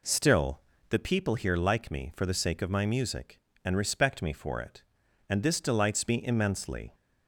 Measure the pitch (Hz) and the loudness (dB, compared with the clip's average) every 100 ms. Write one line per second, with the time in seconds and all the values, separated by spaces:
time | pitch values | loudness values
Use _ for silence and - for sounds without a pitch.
0 | - - 151 98 67 69 _ _ _ 110 | -2 2 6 6 4 -6 _ _ _ -4
1 | - 185 185 110 95 87 92 117 - 71 | 0 0 0 0 2 2 2 0 -2 -8
2 | 67 - 92 92 90 82 90 98 104 123 | -8 -4 -2 0 -2 -2 -2 0 0 -2
3 | 120 - - - _ _ - - 104 - | -4 -6 -12 -20 _ _ -2 0 -2 0
4 | 135 - - - - 60 - - _ _ | 0 0 -6 -6 -6 -8 -8 -16 _ _
5 | _ _ _ 101 147 170 - 113 104 - | _ _ _ 0 0 -2 0 2 2 0
6 | - 117 127 117 104 95 - 60 57 _ | -2 -2 0 0 0 -2 -6 -10 -12 _
7 | _ _ | _ _